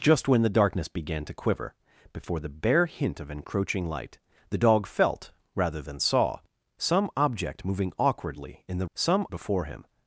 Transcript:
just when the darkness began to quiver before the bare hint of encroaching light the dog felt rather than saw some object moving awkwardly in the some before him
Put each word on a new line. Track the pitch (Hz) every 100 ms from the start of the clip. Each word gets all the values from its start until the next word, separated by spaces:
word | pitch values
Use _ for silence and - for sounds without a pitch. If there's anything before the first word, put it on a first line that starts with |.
just | 147 151 -
when | 120
the | 113
darkness | 104 101 92 80
began | 87 78 80
to | 73
quiver | - 117 90 57 _ _ _ -
before | - - 85
the | 73
bare | 73 110 156 175
hint | - 113 71
of | 73
encroaching | 73 - 104 98 98 85
light | 73 58 - _ _ _
the | 101
dog | 117 107 101
felt | - 165 - - _ _
rather | - 87 76
than | 73 71
saw | - 131 85 - _ _ _ _
some | - 180 208
object | - 143 110 82 -
moving | 92 95 92 -
awkwardly | 135 - 82 71 69 - -
in | 90
the | 92 -
some | - 196 190
before | 95 - 95 78
him | 57 - _